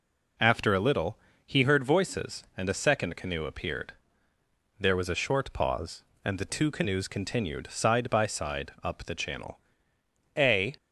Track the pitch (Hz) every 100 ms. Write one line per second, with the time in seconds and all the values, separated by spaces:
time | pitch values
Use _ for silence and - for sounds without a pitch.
0 | _ _ _ _ 113 117 113 95 117 131
1 | 82 - _ _ _ 139 127 143 127 175
2 | 185 - - - - - 95 - 147 139
3 | 90 - 92 85 71 - 85 65 - -
4 | _ _ _ _ _ _ _ _ 98 92
5 | 90 87 - 135 - - 65 64 85 -
6 | _ _ 104 95 95 - 151 - 110 95
7 | 101 107 95 127 92 67 - - 113 120
8 | 120 110 107 - 78 71 71 - 90 -
9 | - 85 - 65 - - _ _ _ _
10 | _ _ _ - 135 101 101 - _